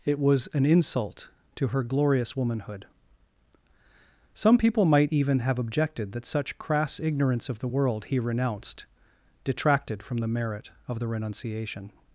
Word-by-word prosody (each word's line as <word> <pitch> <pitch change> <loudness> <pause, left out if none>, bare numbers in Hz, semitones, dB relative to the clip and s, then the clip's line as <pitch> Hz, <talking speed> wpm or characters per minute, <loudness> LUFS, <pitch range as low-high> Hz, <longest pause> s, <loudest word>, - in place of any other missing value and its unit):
It 145 0 0
was 140 -3 +3
an 140 -3 +3
insult 145 -8 +2 0.3
to 135 - -1
her 135 +3 -1
glorious 135 -1 +1
womanhood. 110 -6 -4 1.5
Some 230 +3 +6
people 225 -3 +3
might 145 -1 +5
even 140 -3 +2
have 130 +1 -1
objected 120 -2 -2
that 120 0 -8
such 145 -3 -3
crass 150 -2 0
ignorance 140 -5 0
of 115 -4 -5
the 125 - -4
world 125 -4 -1
he 135 - -1
renounced 120 -2 -3 0.6
detracted 135 -5 0
from 120 +3 -5
the 115 -1 -2
merit 115 -2 -4 0.2
of 120 -2 -5
the 120 - -3
renunciation. 110 -2 -6
130 Hz, 150 wpm, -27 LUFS, 115-145 Hz, 1.5 s, Some